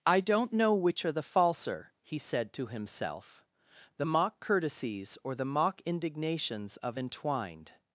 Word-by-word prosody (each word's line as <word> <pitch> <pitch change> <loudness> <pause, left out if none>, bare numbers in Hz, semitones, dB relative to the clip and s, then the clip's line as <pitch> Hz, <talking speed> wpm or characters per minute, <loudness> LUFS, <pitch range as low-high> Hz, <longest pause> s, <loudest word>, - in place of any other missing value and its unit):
"I 175 +3 +8
don't 215 +5 +3
know 220 -1 +5
which 180 -3 +3
are 165 - +3
the 155 0 -2
falser," 170 +2 +2
he 155 - -7
said 120 -6 -3
to 130 -3 -4
himself, 105 -3 -8 0.5
"the 145 - 0
mock 160 +6 +3
courtesies 130 - -1
or 135 0 -3
the 130 - -3
mock 150 +8 +1
indignations 155 -10 -2
of 125 +1 -5
entwined." 125 - -4
155 Hz, 150 wpm, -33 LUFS, 125-175 Hz, 0.5 s, I